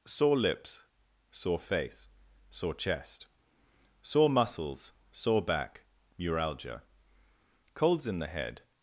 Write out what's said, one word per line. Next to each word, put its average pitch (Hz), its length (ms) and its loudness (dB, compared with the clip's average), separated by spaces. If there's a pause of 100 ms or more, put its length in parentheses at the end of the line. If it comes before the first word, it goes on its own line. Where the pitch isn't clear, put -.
Sore 147 320 4
Lips, - 480 0 (440)
Sore 85 300 -2
Face, - 500 -4 (400)
Sore 85 240 -4
Chest? - 540 -4 (720)
Sore 147 300 4
Muscles, 85 640 0 (180)
Sore 110 320 2
Back, 78 420 -2 (320)
Neuralgia? 80 640 -2 (920)
COLDS 156 320 2
IN 95 120 -2
THE 76 100 -4
HEAD? 65 320 -6 (220)